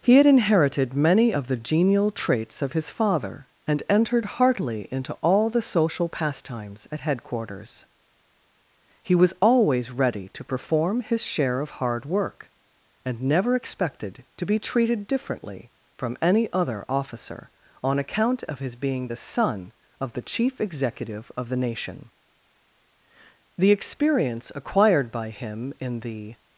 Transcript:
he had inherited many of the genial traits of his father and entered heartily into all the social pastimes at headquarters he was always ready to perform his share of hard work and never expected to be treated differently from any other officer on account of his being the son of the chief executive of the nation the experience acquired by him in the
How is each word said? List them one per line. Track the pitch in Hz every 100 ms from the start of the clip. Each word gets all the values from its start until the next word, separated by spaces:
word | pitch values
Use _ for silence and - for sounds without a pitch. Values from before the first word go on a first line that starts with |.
he | -
had | 254
inherited | 285 269 202 208 143 - 127
many | 135 156 202 240
of | 143 127
the | 123
genial | 113 156 185 202 208
traits | - - 120 110 -
of | 139
his | 160 -
father | - 220 170 104 98 - _ -
and | 147 -
entered | 208 226 240 208 -
heartily | 254 247 135 110 98
into | 135 127
all | - 160 196 220
the | 233
social | - 175 160 - 170
pastimes | - 156 139 - 120 104 101 -
at | 147
headquarters | 143 131 - 120 113 98 101 - - _ _ _ _ _ _ _ _ _ _ _
he | -
was | 180 180 -
always | 214 254 185 127 117
ready | 123 127 107 95
to | -
perform | - 131 - 156 170 233
his | 220 226
share | - - 135 127
of | 151
hard | - 127 120
work | 139 196 160 _ - _ _ _ _ _
and | 127 117
never | 131 160 226 247
expected | - - 165 - 101 - - -
to |
be | 165 214
treated | - 240 233 233 202
differently | 269 - 120 101 98 120 _ _ -
from | 120 123
any | 170 214 233
other | 185 151 107 -
officer | 139 135 117 - 90 - _ _ _
on | 135 143
account | 135 - 226 254
of | - 131
his | 135 120
being | 135 131 127
the | 117
son | - - 208 104 92 _ _ _
of | 131
the | 127
chief | - - 247 -
executive | 214 151 127 - 117 107 113 -
of | 120
the | 127
nation | 123 113 - 90 - _ _ _ _ _ _ _ _ _ _ _ - _ _ -
the | 196
experience | 202 - - 302 285 135 117 - 131
acquired | - 196 214 160 120
by | 117 110
him | 110 117 107 131 -
in | 127 120
the | 117 110 107 113 _